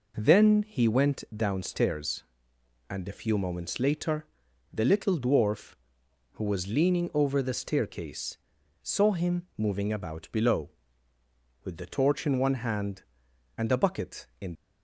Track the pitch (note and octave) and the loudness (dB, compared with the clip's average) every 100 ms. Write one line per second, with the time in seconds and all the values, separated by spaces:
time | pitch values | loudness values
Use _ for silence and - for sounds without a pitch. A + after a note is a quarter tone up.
0 | _ - A2 F#3+ G#3+ G#3+ G#3 - A#2 A#2 | _ 0 6 8 8 6 2 2 2 4
1 | C#3+ C#3 - G#2+ G#2 F#2+ - - A2 D#2 | 2 0 -10 -2 -2 -2 -6 -2 0 0
2 | D2+ - _ _ _ _ _ _ _ G2 | -6 -10 _ _ _ _ _ _ _ -8
3 | F2+ - A2 G#2 F#2 F2 E2+ - C3 D3+ | -8 -6 -2 0 0 -4 -6 -2 -2 -2
4 | - D3+ - _ _ _ _ G#2+ A#2 G3+ | -2 -4 -6 _ _ _ _ -2 2 2
5 | - E3+ A#2+ C#3 G#2 G#2+ - - _ _ | 2 0 2 4 2 -2 -10 -20 _ _
6 | _ _ _ - G#2 G2 F2+ A#2+ F3+ F3+ | _ _ _ -6 -2 -2 -2 0 0 0
7 | E3+ D3+ C#3+ C#3 B2+ A#2+ - D3 G#2+ - | -2 0 0 0 -2 -6 -4 -2 -2 -6
8 | D#2+ C2 - - _ _ _ _ - - | -10 -10 -12 -14 _ _ _ _ -8 0
9 | G#3 F3+ F3 F3 E3+ - G#2+ F#2+ G2+ G#2+ | 2 2 0 0 -4 -2 -2 0 -2 -4
10 | F2+ E2 - A2 A#2 F#2 D2+ _ _ _ | -6 -8 -4 0 2 2 -2 _ _ _
11 | _ _ _ _ _ _ G2 E2+ F2+ - | _ _ _ _ _ _ -10 -8 -8 0
12 | C3+ C#3+ D3+ C3 C3+ C3 A#2 G#2 G2+ G2 | 0 2 0 0 0 0 -2 -2 -4 -6
13 | _ _ _ _ _ - A2+ C3 F#3+ F3+ | _ _ _ _ _ -6 -2 2 0 -2
14 | F#2 - - _ F#2+ E2 _ _ | -8 -10 -20 _ -10 -10 _ _